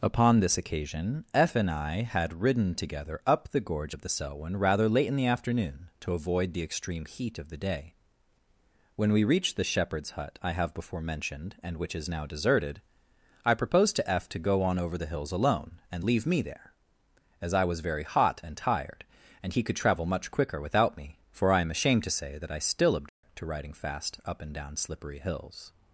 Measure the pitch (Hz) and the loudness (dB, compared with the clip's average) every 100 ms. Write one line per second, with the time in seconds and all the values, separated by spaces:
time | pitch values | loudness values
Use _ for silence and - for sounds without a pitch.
0 | 101 - 117 117 90 - - 80 73 78 | 0 6 8 8 6 2 0 -4 -2 -4
1 | 95 151 - 131 165 120 95 76 76 87 | -4 -4 0 4 4 4 2 0 -2 -2
2 | 120 92 82 80 117 123 95 85 76 73 | 0 0 0 2 2 4 2 0 -4 -6
3 | 73 78 - 156 - 143 95 78 76 71 | -6 -2 2 2 2 -2 0 -4 -4 -8
4 | - - 71 71 78 98 95 101 110 117 | -8 -6 -6 -6 -6 2 4 6 4 4
5 | 151 139 127 123 - 120 87 69 87 _ | 2 0 2 0 0 0 -2 -6 -18 _
6 | - 87 80 90 90 82 80 - - 82 | -4 -2 0 0 0 -2 -4 -6 -6 -6
7 | 76 - 120 - 73 78 95 78 80 _ | -8 -6 -6 -6 -12 -6 -4 -4 -8 _
8 | _ _ _ _ _ _ _ _ _ - | _ _ _ _ _ _ _ _ _ 0
9 | 104 104 104 180 - - 92 - 85 78 | 4 6 6 4 2 -2 -2 0 0 -4
10 | 73 - 73 - 90 85 85 - - 87 | -6 -8 -10 -6 -4 -2 -2 -4 -8 -6
11 | 82 78 - 71 87 - 85 80 85 85 | -4 -4 -6 -8 -10 -10 -10 -6 -6 -4
12 | 76 82 73 78 98 131 73 73 _ _ | -4 -6 -6 -2 2 2 0 -10 _ _
13 | _ _ _ _ 117 113 117 175 208 - | _ _ _ _ 0 0 4 4 4 0
14 | - 90 - 95 90 98 92 92 87 85 | 0 -2 -2 -4 2 2 4 2 -2 -4
15 | 80 80 73 92 131 95 73 - _ 87 | -4 -6 -4 2 2 2 -4 -18 _ -4
16 | 98 120 147 175 73 - - _ _ _ | 0 0 2 -2 -2 -10 -18 _ _ _
17 | _ _ _ _ 87 95 90 85 82 76 | _ _ _ _ 0 2 2 0 -2 -4
18 | 73 139 110 - 87 - - 98 - - | -2 2 2 0 -12 -4 -2 -2 -4 -14
19 | - _ - - 92 123 110 - 113 90 | -20 _ -20 -10 -2 -2 -2 2 2 2
20 | 82 92 - - 139 76 76 - 113 - | 0 -2 -2 -2 -2 -2 0 2 2 0
21 | 71 - _ - 95 92 82 82 - 117 | -16 -18 _ 0 4 4 4 0 4 4
22 | 92 - 71 73 78 76 - - 170 82 | 2 -4 -6 -8 -8 -4 -4 2 2 2
23 | 73 _ _ - 80 76 73 76 76 73 | -4 _ _ -12 -6 -6 -8 -8 -8 -6
24 | - - - 82 78 76 71 76 - 78 | -8 -8 -8 -8 -8 -10 -10 -8 -8 -8
25 | 73 71 90 76 64 - - _ _ | -10 -8 -6 -6 -8 -18 -20 _ _